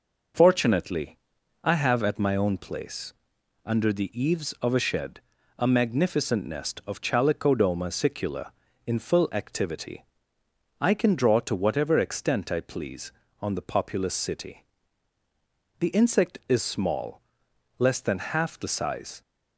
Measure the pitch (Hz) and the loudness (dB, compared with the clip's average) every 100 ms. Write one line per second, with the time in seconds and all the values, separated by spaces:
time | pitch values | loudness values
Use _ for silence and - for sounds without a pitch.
0 | _ _ _ - 175 180 131 92 - 85 | _ _ _ 6 6 6 2 2 0 -6
1 | 71 - _ _ _ _ 151 165 139 123 | -6 -14 _ _ _ _ -2 0 2 2
2 | 104 104 101 98 101 98 - 71 - - | 0 0 0 2 0 -2 -6 -10 -10 -12
3 | - _ _ _ _ _ 101 113 107 101 | -14 _ _ _ _ _ -4 0 0 0
4 | 98 120 139 170 147 - 123 127 - 80 | -4 -2 -2 -2 -6 -4 0 0 0 -4
5 | 71 - _ _ _ - 123 123 120 120 | -6 -12 _ _ _ -2 2 2 2 0
6 | 180 151 - 110 69 76 - - - 101 | 0 0 0 -2 -2 -8 -8 -10 -10 -8
7 | - 123 139 147 147 127 98 87 90 - | -2 2 2 2 2 4 4 2 -4 0
8 | - - 85 69 69 _ _ _ - 117 | -2 0 -4 -4 -10 _ _ _ -4 -4
9 | - 175 170 104 - - 92 78 - 50 | 2 2 2 -2 -6 -4 -4 -4 -10 -14
10 | _ _ _ _ _ _ _ _ 151 202 | _ _ _ _ _ _ _ _ 0 2
11 | 220 165 123 107 - 95 101 143 151 151 | 2 4 4 4 2 0 2 2 2 2
12 | 95 - - 120 - 85 - 92 71 65 | 0 -2 -2 -2 -2 -4 -4 -8 -8 -10
13 | - _ _ _ 104 90 - 101 - 98 | -14 _ _ _ -4 -4 -2 -2 -2 -4
14 | 92 - - 78 - - _ _ _ _ | -4 -4 -6 -8 -10 -16 _ _ _ _
15 | _ _ _ _ _ _ _ _ 175 202 | _ _ _ _ _ _ _ _ 0 4
16 | 233 - 175 - - 120 - - 92 69 | 4 4 0 -4 0 0 0 -4 -2 -2
17 | 57 - _ _ _ _ _ _ 127 127 | -6 -12 _ _ _ _ _ _ 0 0
18 | - 92 - 160 165 - - - 73 62 | -4 -4 -4 -4 -4 -6 -8 -4 -4 -6
19 | - - _ _ _ | -12 -18 _ _ _